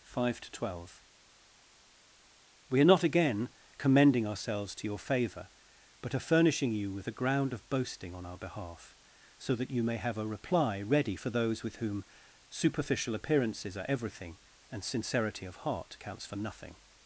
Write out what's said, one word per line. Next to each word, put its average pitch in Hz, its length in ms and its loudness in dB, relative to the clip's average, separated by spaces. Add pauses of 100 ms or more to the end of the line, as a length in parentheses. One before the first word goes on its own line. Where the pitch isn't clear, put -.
Five 123 400 -2
to - 100 -14
twelve 90 520 -8 (1700)
We 135 120 6
are 143 40 10
not 180 180 8
again 143 460 2 (280)
commending 135 500 6
ourselves 104 480 -6
to - 120 -8
your 104 120 -4
favour, 120 500 -2 (520)
but - 120 -6
are 131 60 -2
furnishing 160 540 4
you 101 180 -2
with 98 160 -6
a 117 100 -6
ground 135 360 0
of 107 160 -10
boasting 123 440 -4
on 90 120 -10
our 90 120 -10
behalf, 90 600 -10 (400)
so - 180 0
that 123 160 -4
you 120 120 0
may 117 140 0
have 113 200 -2
a 110 100 -2
reply 107 540 0
ready 110 340 2
for - 140 -6
those 113 340 0
with 113 140 -6
whom 101 260 -4 (460)
superficial 143 680 0
appearances 110 600 0
are 92 100 -8
everything 107 500 -4 (320)
and 104 140 -8
sincerity 110 600 -2
of 90 120 -12
heart - 420 -6
counts 98 260 -10
for - 100 -10
nothing. 98 400 -8 (300)